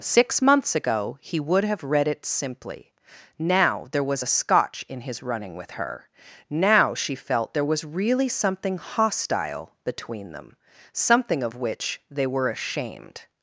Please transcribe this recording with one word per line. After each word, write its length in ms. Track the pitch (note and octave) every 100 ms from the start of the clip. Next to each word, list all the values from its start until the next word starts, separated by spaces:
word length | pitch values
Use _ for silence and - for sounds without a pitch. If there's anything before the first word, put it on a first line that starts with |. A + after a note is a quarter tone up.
Six 400 | - A#3 B3 -
months 320 | C4 C#4+ -
ago 460 | E3 - A2 G#2 C3+
he 180 | - E3
would 240 | D3 F#3
have 200 | G#3 G3+
read 240 | C#3 D3 D3
it 180 | D3
simply. 680 | - - C3+ A#2+ G2 D#2 - _ _ - - -
Now 480 | E3 F#3 D#3 G2+ D#2
there 120 | C#3+
was 200 | C#3 C3+
a 120 | B2
scotch 520 | - - F3+ - - -
in 140 | C3
his 220 | B2+ A#2
running 340 | B2+ A#2 G2+ E2+
with 140 | F2
her. 380 | - C#2+ B1+ _ _ - - _
Now 460 | D3+ F#3+ G#3+ C3
she 220 | - - C3
felt 360 | - B2 A2+
there 120 | D3
was 180 | C#3+ D#3
really 460 | D3+ E3 G#3+ B3+ C4+
something 480 | - G3 F#3 G3 F#3
hostile 960 | - - A3 - - G#2 D#2 D2 D#2+ _
between 480 | - A#2+ - A2 G2
them, 240 | D2 A1+ _ _ - -
something 500 | - - A#3+ B3 D3+
of 140 | A#2+ A#2+
which 440 | A#2+ - - - _
they 180 | C#3+ C3
were 220 | C3 B2+
ashamed. 760 | G#2+ - D#3 A#2+ A#1 G1+ - - _